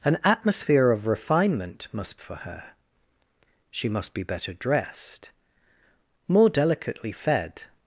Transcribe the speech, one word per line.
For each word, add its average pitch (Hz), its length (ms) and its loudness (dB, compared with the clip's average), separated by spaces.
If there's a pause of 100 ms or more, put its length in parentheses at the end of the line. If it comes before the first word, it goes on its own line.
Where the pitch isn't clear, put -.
An 156 200 2
atmosphere 170 640 4
of 107 160 2
refinement 110 840 0
must - 280 -8
for - 160 -14
her; - 380 -14 (960)
she - 180 -6
must 107 260 -4
be 95 80 -6
better 90 320 -8
dressed, - 800 -6 (960)
more 208 200 6
delicately 147 640 -2
fed. 95 520 -4 (220)